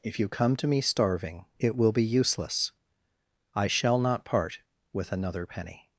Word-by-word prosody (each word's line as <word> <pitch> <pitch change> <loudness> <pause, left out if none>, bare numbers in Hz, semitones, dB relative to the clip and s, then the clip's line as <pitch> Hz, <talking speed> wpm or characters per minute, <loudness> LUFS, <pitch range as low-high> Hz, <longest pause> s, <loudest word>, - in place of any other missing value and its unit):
If 110 +1 -7
you 105 -3 0
come 120 +5 +1
to 150 - -2
me 140 -1 +2
starving, 90 -6 0
it 120 -1 0
will 110 -2 +4
be 115 - +3
useless. 125 +3 +2 0.8
I - - +1
shall 120 0 +3
not 125 -2 0
part - - -2 0.3
with - - -6
another 95 -2 -5
penny.'" - - -13
115 Hz, 170 wpm, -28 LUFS, 95-125 Hz, 0.8 s, will